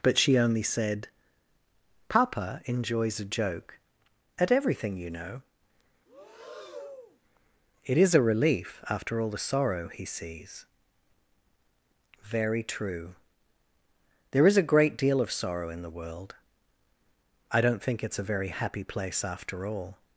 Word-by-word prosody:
But 130 - +4
she 135 -2 +7
only 115 -2 +3
said, 105 -2 -1 1.0
"Papa - - +1
enjoys 115 -2 -2
a 105 - -6
joke 100 -4 -4 0.6
at 180 +4 +2
everything, 245 - +1
you 85 -1 -9
know. 90 +10 -10 2.4
It 130 +2 0
is 185 -1 +7
a 155 - +8
relief 120 +6 +1
after 115 0 -3
all 110 -1 -2
the 105 - -7
sorrow 125 -12 -1
he - - -12
sees." 80 -2 -8 1.6
"Very 110 +1 -1
true. 90 -5 -7 1.1
There 140 +5 +6
is 200 +2 +8
a 175 -6 +3
great 150 0 +6
deal 135 -1 +2
of 120 - -1
sorrow 90 -1 -3
in 85 +1 -10
the 85 -1 -12
world. 85 +3 -11 1.1
I 115 - +4
don't 120 -4 +2
think 120 -4 -3
it's 110 - -3
a 100 +1 -4
very 95 -2 -2
happy 85 - -5
place 95 -2 -3
after 95 +1 -7
all. 95 -3 -8
110 Hz, 130 wpm, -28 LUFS, 90-125 Hz, 2.4 s, a